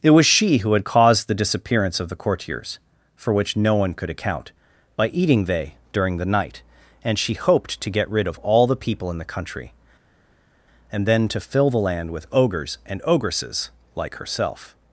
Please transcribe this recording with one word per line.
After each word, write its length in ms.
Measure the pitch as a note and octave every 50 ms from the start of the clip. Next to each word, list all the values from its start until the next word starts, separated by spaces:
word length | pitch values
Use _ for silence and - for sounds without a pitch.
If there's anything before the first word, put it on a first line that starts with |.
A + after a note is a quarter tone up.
| -
It 80 | D#3
was 140 | D3+ D#3+ D3+
she 340 | - - - G#3+ G3+ D3+ A#2
who 140 | G2 G#2+ G#2+
had 100 | G#2+ G2+
caused 440 | - - A#2+ A#2 A#2 A#2 G#2 -
the 80 | - G#2+
disappearance 640 | G2+ G#2 - A2 G2+ _ - B2 A2+ G2 F#2 F2 -
of 100 | F2+ E2
the 60 | F#2
courtiers, 640 | - - A2+ F#2+ - - - C#2 A#1 - - - - _ _ _ _ _ _ _
for 180 | _ - B2 G#2+
which 220 | G2+ G2+ - -
no 200 | G#2+ G#2+ G#2+ G#2+
one 180 | G#2 G2 F#2 E2+
could 160 | - F#2 E2
account, 420 | D#2 - - G#2+ F2 C2 - - _ _ _ _ _ _ _ _ _
by 140 | - A2 A2+
eating 360 | - F3 F#3 D#3+ C3+ A2 F#2+
they 300 | E2+ F2+ E2 D2 C2+ - _ _ _ -
during 240 | G#2 F#2+ F#2 F2+
the 80 | E2+ F2+
night, 380 | F#2+ G#2 G2+ F2 B1+ - - - _ _ _ _ _ _ _ _
and 160 | A2+ G#2+ -
she 160 | - - A2+
hoped 440 | - - - F3+ C3 - - - -
to 100 | - A2
get 180 | F#2+ G#2 G2 E2
rid 180 | G#2+ G#2+ G2
of 120 | F2+ E2
all 280 | - - G2+ G#2+ A#2 B2
the 120 | B2 C3
people 340 | - - A#2+ G#2 - F#2 F2+
in 60 | E2+
the 80 | E2 D#2+
country, 480 | - - F#2+ F2 - - C2 B1 - - _ _ _ _ _ _ _ _ _ _ _ _ _ _ _ _ _ _ _ _ _ _ _
and 140 | - G2+ G2+
then 200 | G#2+ A2+ A2+ A2+ G#2
to 120 | - -
fill 300 | - - - C3+ C#3 C#3+
the 80 | B2 A2+
land 320 | G2+ F#2 F2 E2+ E2+ D#2+
with 160 | E2 D#2+ E2 -
ogres 460 | - C3 C3 A#2+ F#2 D#2+ C#2+ C2+ - - _
and 160 | - G2 F#2 -
ogresses 680 | D3 E3+ D3+ A2 F#2 - - - A#1 - - - - _ _ _ _ _
like 220 | - D#2+ - -
herself. 580 | - - - - - G#2 D#2 - - - - _ _ _ _